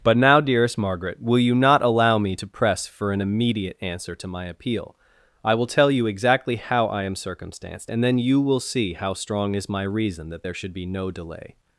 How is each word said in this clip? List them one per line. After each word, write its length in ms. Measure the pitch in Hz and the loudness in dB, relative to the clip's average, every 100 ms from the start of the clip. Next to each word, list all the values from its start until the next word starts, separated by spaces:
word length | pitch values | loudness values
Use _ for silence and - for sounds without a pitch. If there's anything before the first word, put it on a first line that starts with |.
But 140 | 117 113 | 4 4
now, 240 | 131 147 | 6 6
dearest 360 | 143 120 117 - | 4 2 2 0
Margaret, 420 | 98 90 90 - | -4 -4 -6 -6
will 180 | 117 123 | 2 4
you 140 | 120 | 4
not 300 | 123 135 143 | 4 6 6
allow 340 | 120 113 113 110 | 4 4 4 4
me 180 | 101 | 0
to 120 | 92 101 | -4 -10
press 400 | - 110 90 - | 0 0 0 -6
for 240 | - 101 | -6 -2
an 80 | 98 | 0
immediate 560 | 98 107 120 107 92 - | 0 0 0 0 -4 -8
answer 340 | 92 87 - | -8 -8 -10
to 120 | 85 95 | -12 -10
my 180 | 90 | -10
appeal? 500 | 90 85 127 107 - _ _ _ _ _ | -10 -8 -6 -6 -6 _ _ _ _ _
I 120 | 110 | 0
will 120 | 113 120 | 0 2
tell 240 | - 143 | 4 4
you 160 | 135 113 | 4 0
exactly 480 | 98 123 131 - | 2 2 2 0
how 320 | 117 - 123 107 | -6 -2 0 0
I 160 | 101 | 0
am 120 | 95 | -4
circumstanced, 760 | 95 95 87 90 - 90 85 - | -6 -8 -10 -14 -14 -14 -14 -6
and 140 | 113 | 0
then 160 | 123 127 | 2 2
you 200 | 123 139 | 2 2
will 200 | 139 131 | 2 0
see 340 | - 131 98 | -2 -4 -4
how 220 | 82 98 | -4 -6
strong 400 | 95 - 104 101 | -6 -4 -2 0
is 140 | 101 95 | -2 -4
my 140 | 98 | -4
reason 460 | 98 107 107 82 80 | -2 -2 -2 -4 -10
that 160 | 82 | -10
there 120 | 90 | -10
should 180 | 90 98 | -8 -10
be 140 | 90 90 | -8 -6
no 240 | 95 92 | -4 -6
delay. 440 | 90 82 80 - _ _ | -8 -12 -14 -16 _ _